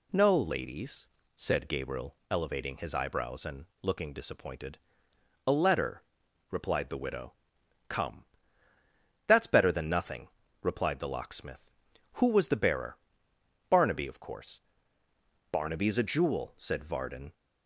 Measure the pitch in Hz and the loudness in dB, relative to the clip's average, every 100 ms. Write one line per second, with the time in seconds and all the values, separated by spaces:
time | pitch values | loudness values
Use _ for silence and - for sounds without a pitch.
0 | _ 190 208 180 85 65 64 71 135 - | _ 4 6 6 2 -2 -4 -8 -8 -10
1 | - _ _ - - 73 - 71 65 65 | -18 _ _ -8 0 0 0 -4 -4 -6
2 | 62 _ _ 92 78 69 65 69 80 71 | -8 _ _ -2 0 -4 -6 -8 -6 -4
3 | 67 - 62 62 - 69 71 _ 95 - | -2 -4 -4 -6 -8 -10 -14 _ -4 -2
4 | 78 69 - 76 71 65 67 - _ _ | -6 -8 -10 -12 -12 -10 -12 -12 _ _
5 | _ _ _ _ - 143 185 147 65 - | _ _ _ _ 0 2 4 2 0 -6
6 | _ _ _ _ _ 90 - 78 69 71 | _ _ _ _ _ -6 -2 -2 -2 -6
7 | 65 64 62 _ _ _ _ _ _ - | -6 -8 -12 _ _ _ _ _ _ -4
8 | 71 55 - _ _ _ _ _ _ _ | -4 -6 -20 _ _ _ _ _ _ _
9 | _ _ - 220 - 120 92 80 80 85 | _ _ 4 4 6 6 6 2 0 -2
10 | - 64 - _ _ _ 90 - 82 71 | -2 -12 -12 _ _ _ -4 0 -2 -2
11 | 71 65 - - 69 65 - _ _ - | -4 -6 -6 -10 -12 -16 -20 _ _ -20
12 | _ - 247 214 175 120 92 67 60 - | _ 0 4 4 4 2 2 2 -6 -12
13 | _ _ _ _ _ _ _ 185 135 73 | _ _ _ _ _ _ _ 6 6 2
14 | 67 - - 53 - - _ _ _ _ | -4 -8 -12 -12 -14 -20 _ _ _ _
15 | _ _ _ _ _ 78 76 80 104 104 | _ _ _ _ _ -2 -2 0 2 2
16 | 107 147 170 92 - - - 76 76 65 | 0 2 2 0 -4 -10 -4 -4 -2 -4
17 | 64 64 71 _ _ _ | -4 -8 -12 _ _ _